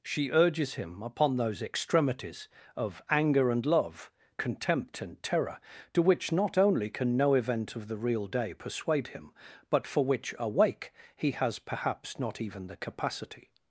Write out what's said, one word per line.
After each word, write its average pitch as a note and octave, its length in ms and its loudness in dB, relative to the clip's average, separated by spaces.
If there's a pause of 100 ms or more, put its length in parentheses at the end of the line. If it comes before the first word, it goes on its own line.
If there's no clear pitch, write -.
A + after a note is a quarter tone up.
She C#3 280 -4
urges D#3 420 4
him F2+ 300 -8
upon C3 320 2
those A2+ 260 0
extremities B2 840 0 (280)
of G#2+ 340 -4
anger D3 420 4
and A#2+ 140 0
love, C3+ 460 0 (260)
contempt - 640 -2
and F#2 200 -10
terror - 380 -2 (340)
to F3 80 4
which F3 300 2
not F#3 260 0
only F3+ 320 4
can B2 260 0
no C#3 200 6
event A2+ 400 0
of A2 120 -8
the A2 100 -4
real A2+ 280 0
day G#2 300 -4
persuade - 540 -2
him, - 240 -14 (360)
but C#3+ 160 2
for - 180 2
which, C3 360 0
awake, B2 520 0 (240)
he D3 160 0
has B2 280 -2
perhaps - 580 -6
not A#2 240 -4
even G2 240 -8
the F#2 100 -12
capacity. - 760 -8 (180)